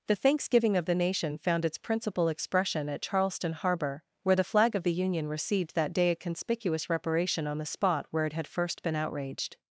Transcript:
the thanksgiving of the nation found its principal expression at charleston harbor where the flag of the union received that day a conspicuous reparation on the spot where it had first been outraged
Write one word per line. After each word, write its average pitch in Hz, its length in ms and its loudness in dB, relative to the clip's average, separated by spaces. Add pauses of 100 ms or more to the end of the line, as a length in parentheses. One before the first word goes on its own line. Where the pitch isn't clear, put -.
the 208 80 4
thanksgiving 233 600 2
of 175 100 2
the 175 100 2
nation 175 420 0
found 170 260 0
its 160 140 -2
principal 214 500 -2
expression 165 640 -2
at 143 120 -6
charleston 190 520 -2
harbor 156 500 -2 (200)
where 190 120 6
the 180 80 2
flag 220 340 4
of 175 80 0
the 175 80 2
union 170 360 0
received 165 460 -2
that 160 200 0
day 180 160 4
a 170 60 2
conspicuous 175 720 -4
reparation 165 560 0
on 147 120 -2
the 151 80 -4
spot 170 440 0
where 160 160 0
it 151 60 -2
had 156 160 -4
first - 340 -4
been 156 140 -2
outraged 143 600 -6 (220)